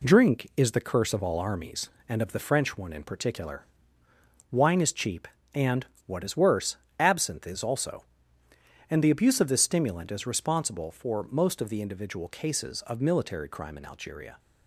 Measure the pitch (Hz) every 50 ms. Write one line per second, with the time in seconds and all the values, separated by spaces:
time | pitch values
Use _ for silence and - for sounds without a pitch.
0 | 135 123 175 233 254 190 117 - - - _ - 135 113 - 113 - - - 123
1 | 113 - - 101 95 90 82 82 90 104 104 85 78 - - - - - _ _
2 | _ - 117 110 110 - - 104 - - 143 151 139 - - - 95 85 78 76
3 | - - 98 - - 123 - - 87 78 71 - - _ _ _ _ _ _ _
4 | _ _ _ _ _ _ _ _ _ _ - 120 139 156 175 185 165 - - -
5 | - 113 90 82 - - _ _ _ _ - 143 135 131 127 131 - - _ -
6 | _ - 95 90 90 98 - 151 185 196 127 95 - - - _ _ _ _ -
7 | 156 180 196 160 - - 82 71 - 87 92 - - 110 - - - - - -
8 | _ _ _ _ _ _ _ _ _ _ - _ _ _ _ _ - _ 156 160
9 | 151 151 151 147 208 262 254 - 185 135 131 120 - - - 170 156 113 87 85
10 | 85 - 104 98 - 127 117 - - 156 160 165 151 - 107 85 80 82 - -
11 | - 127 110 104 - - 127 151 175 185 180 - 120 104 110 104 104 101 98 92
12 | 104 95 - 95 82 - - - - 156 147 - - - - - - - 120 117
13 | 135 156 180 160 - - 98 80 76 71 - - 82 76 76 71 69 69 69 -
14 | - 78 73 76 - - - _ _ _ _ _ _